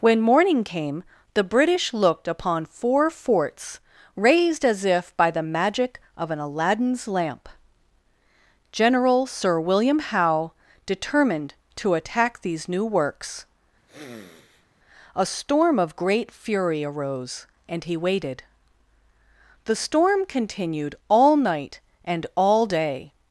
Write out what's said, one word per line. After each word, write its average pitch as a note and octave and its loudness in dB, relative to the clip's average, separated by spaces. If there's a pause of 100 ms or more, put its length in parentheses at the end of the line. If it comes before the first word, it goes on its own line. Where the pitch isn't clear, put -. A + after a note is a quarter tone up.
When A3+ 4
morning C4 4
came, D#3 -6 (320)
the G#3 2
British D4 0
looked G3 2
upon E3 -4
four C#4 0
forts - -2 (360)
raised D#4+ 2
as G#3 2
if F3+ 0
by E3+ 4
the D#3+ -2
magic G3 -2 (160)
of E3 -6
an D3+ -4
Aladdin's F#3+ -2
lamp! F3 -4 (1200)
General B3+ 2
Sir F3 -2
William G#3 2
Howe E3 -2 (340)
determined F#3+ -2 (220)
to G3 0
attack A#3 -2
these E3 -6
new F3+ -4
works. F#3 -2 (1700)
A F#3 -2
storm D4+ 0
of E3+ -2
great G3+ -2
fury F3 -2
arose C#3 -8 (200)
and E3+ -8
he E3 -4
waited. E3+ -4 (1200)
The A3 0
storm F#4+ 2
continued E3+ -4 (140)
all C4 6
night F3 -2 (240)
and E3+ -4
all G#3 2
day. D#3 -4 (200)